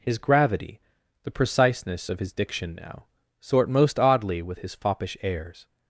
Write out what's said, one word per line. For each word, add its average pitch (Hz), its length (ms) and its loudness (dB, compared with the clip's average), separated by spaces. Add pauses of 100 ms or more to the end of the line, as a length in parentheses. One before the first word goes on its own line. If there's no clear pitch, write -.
His 117 160 -4
gravity, 139 640 2 (420)
the - 80 -10
preciseness 127 800 0
of 92 120 -4
his 95 120 -6
diction 87 440 -6
now, - 300 -16 (340)
sort 127 280 2
most 135 320 2
oddly 107 420 2
with 87 180 -8
his - 160 -12
foppish - 480 -4
airs. 85 440 -6 (240)